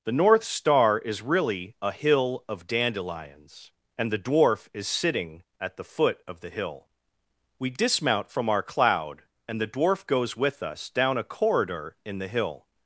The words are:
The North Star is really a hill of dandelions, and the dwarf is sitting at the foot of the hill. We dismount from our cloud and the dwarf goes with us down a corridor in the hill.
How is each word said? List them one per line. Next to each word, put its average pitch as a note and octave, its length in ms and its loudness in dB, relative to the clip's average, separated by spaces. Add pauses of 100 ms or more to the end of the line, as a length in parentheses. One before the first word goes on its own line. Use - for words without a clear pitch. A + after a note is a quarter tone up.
The A2 80 -4
North G3+ 320 6
Star A#2+ 540 4
is G#2+ 240 -6
really A2+ 580 -2
a G2 120 -2
hill C3 580 0
of F2 160 -8
dandelions, F2 1040 -6 (280)
and A2+ 120 -2
the G#2+ 60 0
dwarf B2 560 2
is G#2 140 -6
sitting F2 560 -4 (160)
at F#2 180 -8
the F#2 60 -10
foot - 340 0 (100)
of F2 120 -12
the F2 100 -12
hill. E2+ 380 -8 (720)
We C3 100 -4
dismount B2+ 640 0
from A#2 180 -2
our G2+ 140 2
cloud D#2+ 600 0 (240)
and A2 140 -6
the A2 60 0
dwarf E3 400 0
goes B2 300 0
with C3+ 260 -2
us D2+ 260 -10
down C3 280 0
a A2+ 60 -4
corridor F#2 800 -2
in G2 160 -8
the F#2+ 100 -6
hill. G2 360 -4 (200)